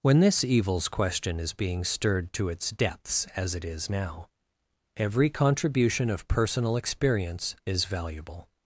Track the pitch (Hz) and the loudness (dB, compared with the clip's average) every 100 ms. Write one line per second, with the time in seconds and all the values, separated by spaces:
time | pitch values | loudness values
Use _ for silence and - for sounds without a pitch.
0 | 135 147 196 - 127 120 95 90 - - | 6 6 6 4 4 2 4 0 0 0
1 | 95 - 95 85 82 - 95 90 87 - | -2 -2 -4 -4 -6 -4 -4 -2 -2 0
2 | 110 95 87 - 95 85 - 107 101 - | 0 0 -2 -4 -4 -2 -8 -2 -2 -2
3 | - - - - 92 87 85 82 - 98 | -4 -4 -2 -4 -4 -4 -6 -8 -4 -4
4 | 92 82 - _ _ _ _ _ _ - | -4 -8 -16 _ _ _ _ _ _ -4
5 | 107 110 151 - 143 139 160 131 120 - | -2 2 2 4 2 4 2 4 2 2
6 | 120 98 - - 113 - 117 117 - - | -2 -2 0 2 2 2 0 0 -2 0
7 | 139 110 87 87 - - - 95 - 92 | 0 2 -2 -4 -8 -6 -4 -2 -2 -4
8 | 82 80 80 85 - _ | -6 -8 -12 -14 -16 _